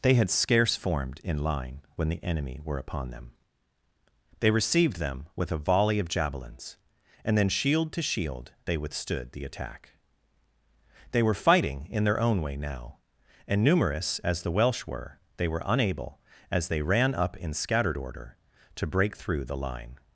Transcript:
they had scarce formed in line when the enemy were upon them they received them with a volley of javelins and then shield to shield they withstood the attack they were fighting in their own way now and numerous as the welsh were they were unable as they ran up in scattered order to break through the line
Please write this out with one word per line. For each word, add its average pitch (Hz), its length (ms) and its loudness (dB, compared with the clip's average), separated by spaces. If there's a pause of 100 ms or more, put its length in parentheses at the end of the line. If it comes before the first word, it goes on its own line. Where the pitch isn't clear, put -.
they 127 140 6
had 110 160 4
scarce - 440 4
formed 69 480 -2
in 76 200 0
line 69 380 -4 (140)
when 80 140 0
the 82 140 -4
enemy 73 400 -2
were 73 160 -4
upon 65 320 -6
them 60 200 -12 (1080)
they 110 120 6
received 113 460 2
them 71 380 -4
with - 160 -2
a 82 60 0
volley 98 420 4
of 85 100 -2
javelins 67 680 -4 (460)
and 110 140 4
then 101 120 4
shield 156 440 0
to 170 80 -4
shield 69 500 -4 (140)
they 85 120 0
withstood 73 560 -4
the 69 120 -8
attack - 460 -10 (1200)
they 120 100 4
were 110 240 2
fighting 80 460 4
in 107 120 0
their 107 160 2
own 110 220 2
way 71 140 -4
now 67 420 -6 (500)
and 101 160 2
numerous 104 560 2
as 87 220 -2
the 85 100 -2
welsh 113 360 2
were 60 320 -10 (180)
they 87 100 0
were 82 180 -2
unable 101 540 -2 (300)
as 90 200 0
they 78 120 0
ran 107 320 2
up 90 240 -2
in 80 160 -4
scattered 107 440 0
order 64 400 -10 (400)
to - 100 -2
break 95 280 0
through 73 300 -2
the 67 120 -4
line 62 440 -8 (140)